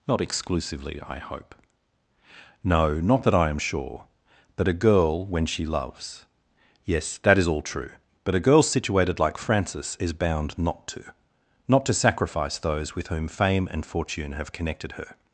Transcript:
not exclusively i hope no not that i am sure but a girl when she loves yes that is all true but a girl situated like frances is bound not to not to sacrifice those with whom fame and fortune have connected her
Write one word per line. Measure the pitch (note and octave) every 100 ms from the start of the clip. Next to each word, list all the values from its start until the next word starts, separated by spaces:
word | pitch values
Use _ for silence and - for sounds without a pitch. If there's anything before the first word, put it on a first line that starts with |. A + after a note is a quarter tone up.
| -
not | A2+
exclusively | F2+ - - F2 - C2+ C#2+ C#2+
i | - C#2
hope | - C2+ - - _ _ _ _ _ _ _ - - _
no | F2+ E2 D#2 D#2
not | F2+ C3
that | A#2
i | F#2+ D#2+
am | D2+
sure | - D2+ C2 A#1+ - _ _ _ _
but | - F#2
a | F2
girl | A2 G2+ E2 D#2+
when | G2 E2+
she | D#2 -
loves | D#2 D2+ B1+ - - - _ _ _ _ _ _
yes | - D#2+ - -
that | G#2+ G2
is | E2+
all | D#2
true | - D2 A#1+ - _ _
but | -
a | F#2
girl | G#2 D#3
situated | C#3+ C3 - G2 F2+ E2+
like | D#2 -
frances | - G#2 F2 D2 - -
is | F2+
bound | D#2 F2 D#2 D#2 -
not | E2 - -
to | - - - _ _ _ _ -
not | C3
to | C3
sacrifice | G#2 A#2 - F#2 - D2 -
those | E2 D2+ D2+
with | - -
whom | D#2+ D#2+
fame | - G2 F#2+ F#2
and | D#2
fortune | - E2+ E2 - D2
have | C#2+ D2
connected | - D#2+ D#2 -
her | - - - _